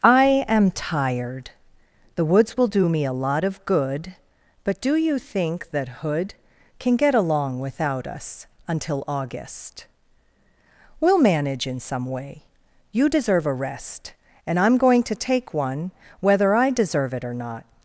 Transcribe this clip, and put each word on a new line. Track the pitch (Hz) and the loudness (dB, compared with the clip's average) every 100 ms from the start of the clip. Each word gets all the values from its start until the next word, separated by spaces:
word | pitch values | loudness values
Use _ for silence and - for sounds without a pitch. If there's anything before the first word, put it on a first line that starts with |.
I | 220 254 269 269 - | 6 6 4 2 2
am | 220 196 | 2 2
tired. | - - 160 131 123 123 131 - _ _ _ _ _ _ | 0 -6 -2 -2 -2 -6 -10 -14 _ _ _ _ _ _
The | - | -4
woods | 156 190 220 - | 2 4 2 0
will | 247 | 0
do | 196 175 | 2 2
me | 160 | 2
a | 139 | -2
lot | 127 131 147 | -2 -2 0
of | 190 190 - | -2 -6 0
good, | 180 135 143 175 - _ _ _ _ | 0 0 -6 -10 -18 _ _ _ _
but | - 196 | -6 -4
do | 262 311 | 0 0
you | 320 277 | 0 -2
think | - 202 165 175 - | -4 -4 -2 -4 -6
that | 147 131 123 | -6 -6 -8
Hood | 160 151 196 - _ _ _ _ | -4 -2 -4 -10 _ _ _ _
can | 247 240 | 0 2
get | 285 | 4
along | 254 175 151 139 127 | 2 2 0 -2 -4
without | 135 - 151 131 - | -8 -4 -2 -2 -6
us | - - - - _ - | -12 -14 -18 -20 _ -6
until | 160 - 143 143 | -6 -4 -6 -4
August?" | 143 131 - - - - - - _ _ _ _ _ _ _ _ _ - - | -6 -6 -10 -12 -16 -18 -20 -20 _ _ _ _ _ _ _ _ _ -20 0
"We'll | 330 381 | 2 6
manage | 233 160 143 135 135 | 4 4 0 -4 -6
in | 127 | -8
some | - 131 127 | -6 -6 -4
way. | 127 139 139 _ _ _ _ _ | -8 -10 -18 _ _ _ _ _
You | 220 294 | 0 2
deserve | 311 220 185 | 2 2 2
a | 151 | 2
rest, | 127 135 135 - - - - _ _ - | -4 -6 -8 -16 -18 -20 -20 _ _ -2
and | 170 | 2
I'm | 208 254 | 4 4
going | 254 247 | 6 4
to | 240 | 2
take | 214 - 254 - | -6 0 -2 0
one | 151 135 135 180 _ - - | -4 -2 -4 -8 _ -20 -2
whether | 196 202 196 | 2 4 4
I | 214 262 | 4 2
deserve | 247 190 151 135 | 0 0 0 -2
it | 127 | -4
or | 123 | -6
not. | 120 120 117 - _ | -8 -8 -10 -14 _